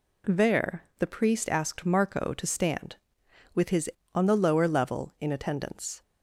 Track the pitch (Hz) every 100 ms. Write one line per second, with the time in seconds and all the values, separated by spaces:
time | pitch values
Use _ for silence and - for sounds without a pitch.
0 | _ _ - 180 226 170 - 170 _ _
1 | 170 - 220 226 - 160 156 - 175 185
2 | 196 - - - 175 - 175 - - -
3 | _ _ _ - - - 175 180 - _
4 | _ 175 190 214 180 156 170 151 127 127
5 | 131 _ 147 139 - 147 - - - -
6 | _ _